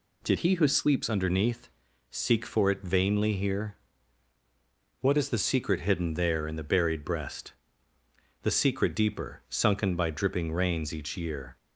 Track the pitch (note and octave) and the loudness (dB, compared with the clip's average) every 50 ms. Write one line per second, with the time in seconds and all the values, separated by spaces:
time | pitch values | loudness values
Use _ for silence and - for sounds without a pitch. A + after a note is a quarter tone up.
0 | _ _ _ _ - - G2+ - - F#3 F#3+ D#3+ E3+ C#3+ - - - D3 C#3+ - | _ _ _ _ 0 0 0 2 2 0 4 4 2 2 2 0 2 2 0 0
1 | - - A2+ F#2+ F#2 F2+ F2+ F#2 G#2 A#2+ A#2 - - - _ _ _ _ _ _ | 0 -2 -2 0 2 2 2 2 2 0 -2 -4 -12 -20 _ _ _ _ _ _
2 | _ _ - - - - A#2 A2+ - - - A2 G2 G2 G2 G2 F#2+ F2+ F#2 F#2 | _ _ -12 -10 2 2 2 2 2 -2 0 2 2 2 2 0 -2 0 2 2
3 | F#2 G2 G#2 G#2 G#2+ G#2+ G#2 F#2+ G2+ G2 G2 G2+ G#2+ G#2 G2+ _ _ _ _ _ | 2 2 2 2 0 0 0 -2 -2 -2 -2 -2 -4 -8 -10 _ _ _ _ _
4 | _ _ _ _ _ _ _ _ _ _ _ _ _ _ _ _ _ _ _ _ | _ _ _ _ _ _ _ _ _ _ _ _ _ _ _ _ _ _ _ _
5 | - C3+ C#3+ D3 C#3 - - G#2 - - - B2+ - - F#2+ E2 D#2+ G2 G2 E2+ | 0 2 2 2 0 0 -2 -2 0 0 0 0 2 0 0 0 2 0 2 2
6 | F2 E2 D#2+ E2+ F2 E2+ E2 D#2+ D2+ D#2 D#2+ D#2+ D2+ D2 F#2+ F2+ E2+ E2 D#2+ D2+ | 2 -2 0 0 0 0 0 0 -2 -4 -4 -6 -2 0 2 2 2 2 -2 -2
7 | D2 F#2 E2+ D#2 D2 - - - - - - _ _ _ _ _ _ _ _ _ | -4 -4 -4 -4 -4 -8 -10 -14 -16 -18 -20 _ _ _ _ _ _ _ _ _
8 | _ _ _ _ _ _ _ _ - G#2+ - - - C#3 - - G#2 F2+ D#2+ G#2 | _ _ _ _ _ _ _ _ -4 -2 -2 2 0 0 2 2 0 0 2 0
9 | G#2+ G#2+ - - D2 A#1+ - - _ _ - - - A2 G2+ - - F#2+ F2+ E2+ | 0 0 0 -4 -8 -8 -10 -16 _ _ -6 0 2 2 2 2 0 -2 0 0
10 | F2 E2 D2+ - G2 F#2 - F2+ E2+ D#2+ D#2 F2 F#2 F2+ F2 E2 D#2 D2+ D#2+ D#2 | 0 -2 -2 -2 -2 -2 0 -2 -2 -2 0 0 0 0 0 -2 -2 -4 -6 -8
11 | D2+ - - F2+ E2+ E2 D2+ C#2+ C2 C2+ - _ _ _ _ | -8 -8 -6 -6 -4 -4 -4 -6 -8 -12 -16 _ _ _ _